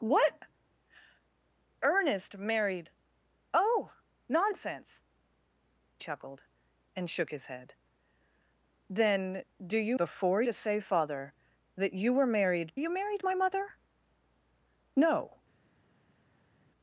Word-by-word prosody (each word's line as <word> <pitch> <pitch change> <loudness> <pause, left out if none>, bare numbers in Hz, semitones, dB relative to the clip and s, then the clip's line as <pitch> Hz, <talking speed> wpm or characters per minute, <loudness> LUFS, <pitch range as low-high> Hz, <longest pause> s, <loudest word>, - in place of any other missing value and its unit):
"What! 305 +7 +4 1.4
Ernest 205 - +2
married 200 -5 -1 0.6
Oh! 455 +3 +3 0.3
nonsense!" 390 +5 -1 1.0
Chuckled, - - -10 0.5
and 180 -3 -4
shook 170 -3 -1
his 145 -3 -8
head. 125 -1 -13 1.1
"Then 190 -2 +1 0.2
do 220 - 0
you 225 +4 +1
before 185 +3 +1
to 240 - +1
say, 210 -1 +1
Father, 150 -8 -1 0.4
that 195 0 -1
you 225 +7 +2
were 270 0 +4
married 180 -5 +1
you 310 +4 -3
married 395 +2 -2
my 375 0 +1
mother?" 390 +2 0 1.2
"No." 315 +2 +3
215 Hz, 95 wpm, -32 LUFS, -, 1.4 s, What